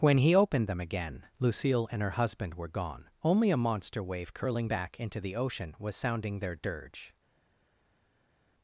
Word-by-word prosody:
When 145 -3 +8
he 150 +6 +7
opened 185 - +6
them 95 -4 -3
again, 85 -6 -5
Lucille 125 0 +3
and 115 -3 -3
her 100 -2 -2
husband 110 -7 -1
were 85 -1 -7
gone, 80 - -7
only 195 +6 +5
a 165 - +3
monster 115 -2 -1
wave 90 -2 -6
curling 120 -3 -1
back 95 -5 -3
into 110 -3 -5
the 95 -2 -6
ocean 115 -10 -3
was 105 -1 -4
sounding 110 -5 -1
their 90 -3 -4
dirge. - - -8
110 Hz, 165 wpm, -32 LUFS, 95-125 Hz, -, When